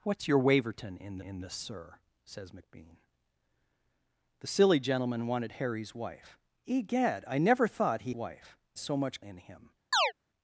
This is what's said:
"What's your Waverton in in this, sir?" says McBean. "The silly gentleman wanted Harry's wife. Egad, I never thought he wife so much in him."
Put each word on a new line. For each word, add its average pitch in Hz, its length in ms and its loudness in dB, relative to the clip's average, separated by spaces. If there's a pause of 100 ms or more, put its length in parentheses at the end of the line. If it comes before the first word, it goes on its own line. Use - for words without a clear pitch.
"What's - 240 -2
your 143 120 6
Waverton 120 580 2
in 95 220 -8
in 95 220 -8
this, 92 120 -10
sir?" 85 460 -12 (240)
says 95 300 -12
McBean. 85 420 -20 (1400)
"The - 80 -12
silly 190 320 6
gentleman 123 480 -2
wanted 120 260 -2
Harry's 110 400 -6
wife. 107 460 -12 (260)
Egad, 233 640 0
I 131 120 0
never 233 280 6
thought 135 360 0
he 123 100 -4
wife 113 460 -10 (200)
so - 180 -4
much 139 260 -2
in 101 160 -16
him." 87 320 -20 (720)